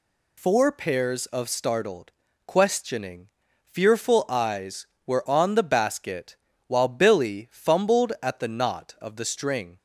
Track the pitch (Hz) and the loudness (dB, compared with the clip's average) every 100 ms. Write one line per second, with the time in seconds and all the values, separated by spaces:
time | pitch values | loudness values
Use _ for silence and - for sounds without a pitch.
0 | _ _ _ _ 180 220 285 - 170 131 | _ _ _ _ 0 2 2 0 -4 -2
1 | 127 127 - 127 117 - 131 117 101 90 | -2 -4 -6 -6 -6 -4 -2 -2 -4 -12
2 | - _ _ _ - 185 196 - - 117 | -18 _ _ _ 0 2 2 0 -8 -10
3 | 98 90 92 _ _ _ _ - 196 226 | -10 -14 -20 _ _ _ _ 2 4 4
4 | - 226 - 123 113 101 95 - - _ | 4 2 2 -2 -2 -4 -8 -12 -18 _
5 | - 127 - 143 180 214 170 127 107 - | -4 -4 0 2 2 0 2 0 0 -4
6 | 104 90 - - _ _ _ 123 127 123 | -8 -10 -12 -20 _ _ _ 0 0 4
7 | 196 196 117 101 117 - - 170 208 240 | 4 6 2 -4 -12 -6 2 2 4 2
8 | 240 220 127 - 117 113 123 87 - - | 2 -2 -6 -4 -8 -2 -4 -4 -14 -14
9 | 110 110 113 - 139 131 87 87 | -14 -8 -8 -6 -4 -4 -8 -18